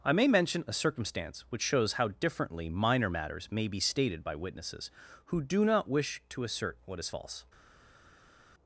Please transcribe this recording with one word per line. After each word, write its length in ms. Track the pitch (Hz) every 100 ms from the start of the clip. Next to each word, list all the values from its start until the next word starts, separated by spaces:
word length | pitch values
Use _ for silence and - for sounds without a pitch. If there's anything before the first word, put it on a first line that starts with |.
I 100 | 139
may 140 | 165 277
mention 360 | 208 170 170
a 80 | 131
circumstance 680 | - 160 - 107 - 80 - -
which 120 | 117
shows 320 | - 135 107
how 140 | - 117
differently 640 | 95 165 - 147 82 82
minor 380 | 85 110 127 104
matters 400 | 85 76 80 -
may 160 | 107 110
be 120 | 98
stated 440 | - - 131 82
by 120 | 82
witnesses 540 | 76 90 - - - - - - -
who 160 | - 175
do 220 | 135 190
not 240 | 214 214 -
wish 360 | 143 139 - _
to 140 | -
assert 360 | 117 - 95 -
what 140 | - 90
is 100 | -
false. 380 | 76 - - - - - - - - - - - - - -